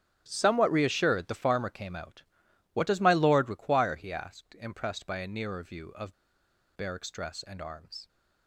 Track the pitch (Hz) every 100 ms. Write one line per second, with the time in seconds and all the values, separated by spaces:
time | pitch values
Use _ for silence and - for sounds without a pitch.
0 | _ _ - - 196 233 214 156 139 -
1 | 170 104 87 113 127 123 113 - 98 87
2 | 78 - _ _ _ _ _ - 170 190
3 | 190 170 151 147 123 104 - 139 113 78
4 | 98 82 92 - _ - 117 - 110 -
5 | - 95 92 107 107 92 90 85 80 -
6 | 101 _ _ _ _ _ _ - 98 90
7 | - - 82 - - 98 80 78 90 -
8 | - _ _ _